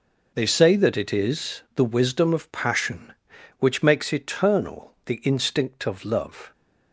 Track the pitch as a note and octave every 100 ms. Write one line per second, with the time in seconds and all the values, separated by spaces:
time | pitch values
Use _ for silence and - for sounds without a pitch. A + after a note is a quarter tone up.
0 | _ _ _ - A2 - E3 G3+ D#3+ G#2+
1 | F#2+ G#2+ G#2 D#3 - - _ - B2 A#2+
2 | B2+ B2+ E3 E3 - - B2 G#2 - A2
3 | - - _ - - _ C3 - D3+ D3
4 | - D3 - - G3 G3+ E2+ D#2 - _
5 | - A#2+ C#3 C3+ - - C3 _ - G2
6 | G2+ G#2+ C#2+ - - _ _ _ _